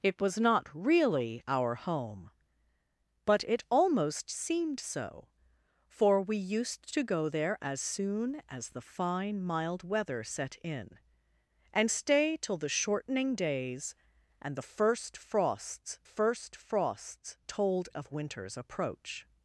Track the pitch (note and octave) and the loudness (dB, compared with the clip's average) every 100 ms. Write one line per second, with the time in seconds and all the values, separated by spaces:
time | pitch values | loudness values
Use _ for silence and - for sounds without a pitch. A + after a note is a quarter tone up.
0 | G3 F#3 G3 G3+ A#3 A3 - D3 G#3+ E4+ | 2 2 -2 4 4 4 0 -4 4 6
1 | C#4+ D3 A#2 A#2 - C3 B2 A#2+ - D#3+ | 6 4 0 -4 0 2 2 0 -2 -2
2 | A#2 G2+ F2+ _ _ _ _ _ _ _ | -4 -10 -14 _ _ _ _ _ _ _
3 | _ _ - G#3 - A#3 - C4 F#4+ B3+ | _ _ 2 2 2 -2 4 4 6 4
4 | D3+ - - - - E4+ E4 C4+ - - | 2 -2 -10 -10 -2 -2 0 -4 -6 -6
5 | G#2+ - - _ _ _ _ _ _ - | -8 -10 -20 _ _ _ _ _ _ 4
6 | G3+ G3 F#3+ G#3+ F#3 G#3+ A#3+ - - D4+ | 6 6 2 -2 0 -2 -2 -6 -4 -2
7 | A#3+ E3+ D#3 D#3 D#3+ G#3+ C#3 C#3 - - | 0 0 0 0 0 -2 -4 -4 -6 -2
8 | G3 G#3 A#3+ D4 - C3 - B2 - - | -2 0 -2 -6 -10 -10 -8 -10 -10 -2
9 | F3 F3+ G3+ G3+ F3+ D#3+ E3 F3+ F3 G#3+ | 0 0 -2 -4 -2 0 0 -4 -2 -2
10 | G3+ B2 A2 - C3+ - E3 C#3+ G2+ - | -2 -6 -6 -6 -6 -6 -6 -6 -8 -16
11 | _ _ _ _ _ _ _ - A3 - | _ _ _ _ _ _ _ 2 2 0
12 | - C#4+ D#4 D#4+ - F3 D3 - - G#3 | 4 4 4 0 -4 -2 0 0 0 -2
13 | - C4 C4+ B3 E3 C3+ B2+ B2+ - - | 0 0 0 0 0 0 -2 -6 -10 -14
14 | _ _ _ _ D3 C3+ - - G#3+ A#3 | _ _ _ _ -8 -6 -8 2 2 2
15 | - - - G#3+ E3 G2+ - - - - | -4 -16 -2 2 2 0 -6 -12 -14 -16
16 | - - G#3+ A#3 - - - G#3+ D3 G#2 | -12 0 0 0 -10 -18 -2 0 0 -2
17 | - - - - - - G3 F#3 F3+ - | -12 -16 -18 -16 -10 0 2 2 -2 -8
18 | - D3 D3 - F#2+ - - - D3 - | -8 -6 -6 -8 -8 -10 -8 -4 -4 -4
19 | - - - _ | -12 -12 -14 _